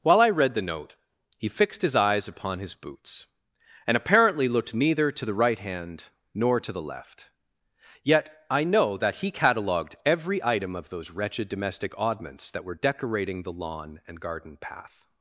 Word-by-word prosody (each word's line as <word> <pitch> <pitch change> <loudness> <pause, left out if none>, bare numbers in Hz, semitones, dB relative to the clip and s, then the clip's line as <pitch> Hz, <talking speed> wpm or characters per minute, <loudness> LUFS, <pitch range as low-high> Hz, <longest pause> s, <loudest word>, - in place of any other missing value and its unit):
While - - +8
I 230 -1 +8
read 135 -10 +3
the - - 0
note, 80 -4 -7 0.4
he - - -4
fixed 205 - +1
his 170 -7 +2
eyes 105 0 +4
upon 95 -1 -6
his 95 -2 -6
boots, 70 - -6 0.6
and - - +3
apparently 205 - +6
looked 120 -1 -1
neither 150 +4 +3
to 130 - -5
the 105 0 -3
right 115 -2 +4
hand 90 -4 -9 0.3
nor 120 +4 +2
to - - -7
the - - -7
left; - - -13 0.7
yet 155 0 +2
I 135 +2 +3
know 175 - +3
that - - 0
he 195 - -2
catalogued 95 - +1
every 175 +5 +2
item 95 -6 -1
of 80 -4 -11
those 85 +1 -10
wretched 105 +3 -4
domestic 100 -1 -4
oddments - - -3
that - - -8
were 90 -1 -9
decorating 100 - -2
the 90 - -8
lawn 80 -2 -10
and 85 0 -15
garden 80 -3 -9
path. - - -14
105 Hz, 180 wpm, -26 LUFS, 90-145 Hz, 0.7 s, While